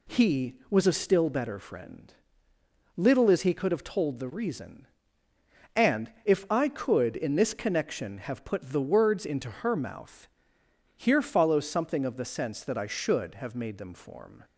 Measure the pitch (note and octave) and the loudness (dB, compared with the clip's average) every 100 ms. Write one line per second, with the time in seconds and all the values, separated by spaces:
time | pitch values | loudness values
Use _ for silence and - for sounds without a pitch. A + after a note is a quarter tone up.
0 | - - A3+ C#3 B2+ - - G3 F#3 - | -2 2 4 2 -4 -8 0 2 4 0
1 | - F3+ E3 C3 A#2+ G2+ - F2+ - - | 2 2 2 -2 -4 -8 -10 -14 -14 -18
2 | - _ _ _ _ _ _ _ _ - | -20 _ _ _ _ _ _ _ _ 2
3 | G3 C4 A3+ F3+ F#3 F3 F#3+ E3 - - | 4 6 6 6 4 0 -2 -4 -4 -2
4 | D3+ A#2+ B2+ E3+ G#3+ A#2 F2 F2 _ _ | -2 -2 -8 -6 -6 -8 -14 -20 _ _
5 | _ _ _ _ _ _ _ - G#3+ A2 | _ _ _ _ _ _ _ 2 2 2
6 | A2+ _ G#3 F#3+ - A3 C#4+ - - E3+ | -6 _ 0 2 2 0 0 -4 2 4
7 | A#2+ - D3 D3 A3 - A3 E3+ - - | 2 0 -2 2 0 0 -2 -2 -2 -8
8 | A2 G2 A#2+ C3 - F#3+ C3+ C#3+ C3+ G#3 | -8 -8 -8 -10 -6 -6 -2 -4 2 4
9 | A3 G#3 - C#3 B2+ G#2 A#3 G#3 A#2 F#2+ | 4 0 -2 -6 -6 -6 -2 -2 -4 -8
10 | A2 - - _ _ _ _ _ _ _ | -16 -20 -20 _ _ _ _ _ _ _
11 | A#3 C#4+ A#3+ F#3+ D#3+ D3+ C#3+ F3 E3 D3+ | 2 2 2 2 4 4 2 -4 -2 -2
12 | C3 A#2 A#2+ - B2 G#2+ - A2+ G#2+ - | -2 -4 -8 -6 -6 -6 -6 -6 -4 -4
13 | - D3+ F2 G2+ B2+ A#2+ A2+ G2+ F#2+ F2 | 0 0 0 -10 -10 -6 -8 -8 -14 -14
14 | - - G2+ G2+ - | -18 -18 -18 -20 -20